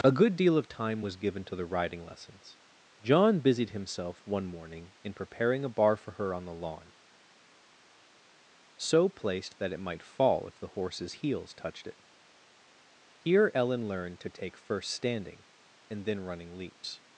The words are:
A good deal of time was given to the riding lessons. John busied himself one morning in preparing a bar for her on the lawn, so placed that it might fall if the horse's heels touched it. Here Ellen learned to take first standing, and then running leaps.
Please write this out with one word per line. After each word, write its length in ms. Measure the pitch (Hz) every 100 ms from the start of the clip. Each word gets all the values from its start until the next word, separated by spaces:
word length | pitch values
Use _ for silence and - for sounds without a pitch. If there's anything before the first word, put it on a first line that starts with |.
A 80 | 135
good 240 | 131 226
deal 220 | 180 185 156
of 100 | 127
time 360 | - 110 110
was 160 | 101 92
given 260 | 101 92
to 120 | 92 90
the 80 | 87
riding 360 | 90 85 87
lessons. 560 | 85 - - - - - - - - -
John 400 | 107 156 214 190
busied 300 | 135 120 113
himself 500 | 107 95 - 87 90 -
one 180 | 101
morning 480 | 92 87 82 82 87 -
in 140 | 104
preparing 500 | 98 95 - 117 131
a 60 | 139
bar 260 | 113 107 107
for 160 | -
her 220 | - 98
on 100 | 90
the 80 | 90
lawn, 400 | 85 85 80 - - - _ - _ - - _ - _ - - - - - _ - - -
so 320 | - 160 185
placed 500 | - 107 92 - -
that 140 | 95
it 80 | 85
might 240 | 92 85
fall 420 | - - 131 80 92
if 140 | -
the 160 | 90 -
horse's 380 | 92 - 90
heels 380 | - 151 104 85
touched 360 | - 82 - -
it. 100 | - - - - - - - - - - - - -
Here 360 | 160 190 214
Ellen 340 | 131 123 123 110
learned 320 | 95 90 87
to 100 | 90
take 280 | - 95 -
first 340 | - 101 -
standing, 540 | - 120 117 87 - - - - - -
and 140 | 107
then 160 | 98 101
running 380 | 92 87 85 90
leaps. 420 | 90 _ - - _